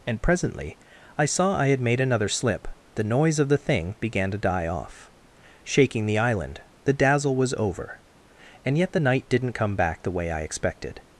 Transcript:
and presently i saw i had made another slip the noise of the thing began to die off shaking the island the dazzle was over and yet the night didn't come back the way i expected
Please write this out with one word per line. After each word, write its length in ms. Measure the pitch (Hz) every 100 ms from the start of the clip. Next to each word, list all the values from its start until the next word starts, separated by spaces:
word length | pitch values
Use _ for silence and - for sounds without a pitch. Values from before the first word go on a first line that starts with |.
| -
and 140 | 110
presently 560 | - 175 139 - 73 - - - - -
i 80 |
saw 320 | 151 - 185 185
i 100 | 139
had 140 | 135
made 180 | 120 120
another 300 | 131 117 101
slip 380 | - 120 90 - - -
the 80 | -
noise 360 | 107 123 160 151
of 100 | 139
the 80 | 143
thing 380 | - 120 85 -
began 320 | 113 101 95
to 60 | 101
die 300 | 101 90 82
off 440 | 85 - - - - - - - -
shaking 440 | - - 131 117 107
the 120 | 107
island 420 | 120 107 69 71 - -
the 80 | -
dazzle 420 | 139 135 143 139
was 180 | 131 127
over 460 | - 104 - - - - - _ - - -
and 120 | - 147
yet 160 | 185
the 80 | 190
night 300 | 139 131 -
didn't 260 | 123 127
come 220 | - 107 95
back 260 | 85 78
the 80 | 98
way 200 | 90 85
i 120 | 80
expected 600 | 78 - 90 - 60 - -